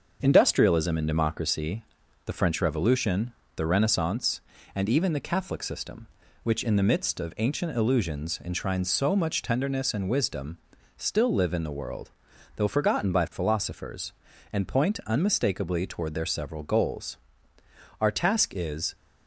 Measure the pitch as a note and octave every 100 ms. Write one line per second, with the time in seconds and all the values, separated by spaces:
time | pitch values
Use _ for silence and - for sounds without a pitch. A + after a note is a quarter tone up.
0 | _ _ C#3 D#3+ B3 - G#2 E2 D#2+ D#2+
1 | D#2 D#2+ D#2 - D#2+ - D#2 G#2+ _ _
2 | _ _ - - F2+ - E2+ D2+ F#2 B2+
3 | G#2+ F#2 A#2+ - _ - D#2+ F#2+ G#2+ -
4 | E2 A2 - - _ - - G2 G2 C3+
5 | F3+ D3+ - F3 - D#2+ - - - -
6 | A#2 _ - _ A#2 A2+ A2+ G#2 G2 E3+
7 | - - E2+ - A2+ - E3+ A#2+ A2 C3
8 | E2 D2 D#2 - E2 F2+ G2 F#2+ F#2 -
9 | C#3 G3+ D#3+ - - B2 C#3 C3+ C3 G#2
10 | F#2 C3 B2 C#2+ C#2+ E2+ _ - _ -
11 | - - B3 B2 F2+ E2+ D#2 C#2+ B1+ A1
12 | - _ _ - - - G#2 - F3 B3+
13 | G2+ F2 E2 - F#2 G#2+ - D#2+ B1+ -
14 | - _ _ - - G2+ F#2+ C3 E3+ G#3+
15 | - A#2 G3 - G#2+ - F2 F2 F2+ -
16 | D#2+ D#2 D#2+ - C#2+ D#2 D2+ A2 E2 B1+
17 | - - _ _ _ _ _ - - -
18 | A2 - F3 A3 - F#2+ E2 D2+ - -
19 | _ _